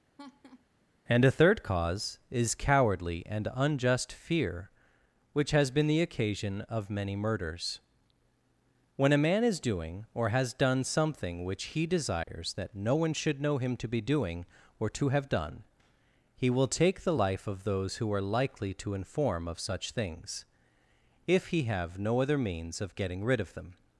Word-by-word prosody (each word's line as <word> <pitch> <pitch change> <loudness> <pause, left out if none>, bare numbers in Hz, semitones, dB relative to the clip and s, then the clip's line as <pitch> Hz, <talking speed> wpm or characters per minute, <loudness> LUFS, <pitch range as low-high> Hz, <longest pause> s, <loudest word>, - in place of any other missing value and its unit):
And 120 +1 +6
a 135 - +9
third 175 - +6
cause 85 +2 -2
is 120 -3 +1
cowardly 95 -11 +2
and 105 0 -4
unjust 125 -2 +2
fear, 105 - -3 0.6
which 145 -1 +1
has 145 -3 +5
been 150 +3 +3
the 155 +2 +4
occasion 105 - -2
of 110 -3 -6
many 100 -1 -3
murders. 100 -6 -3 1.2
When 140 +1 +5
a 145 0 +6
man 195 +9 +4
is 215 -10 +2
doing 95 -2 -4
or 115 -2 0
has 130 0 +1
done 130 0 +3
something 120 - -1
which 95 +1 -5
he 165 +1 -2
desires 90 - -2
that - - -8
no 110 +7 +1
one 160 0 +2
should 150 -1 -1
know 145 -1 +2
him 125 -2 -2
to 120 0 -7
be 115 0 -1
doing 100 - -1 0.3
or 110 - 0
to 140 +6 0
have 140 0 +1
done, 75 - -3 0.7
he 125 - +1
will 130 +2 +3
take 175 +7 +3
the 180 -4 +2
life 95 -9 0
of 100 -2 -7
those 95 -2 -2
who 110 -3 -2
are 100 -1 0
likely 100 -1 -1
to 100 0 -6
inform 95 - -2
of 85 - -8
such - - -4
things, - - -6 0.8
if 180 +1 +4
he 170 -3 +1
have 95 -6 -4
no 110 +4 +1
other 145 +3 +2
means 85 -9 -4
of 100 -4 -7
getting 95 -1 -4
rid 130 +2 +3
of 95 -6 -6
them. 90 - -14
115 Hz, 170 wpm, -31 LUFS, 95-140 Hz, 1.2 s, a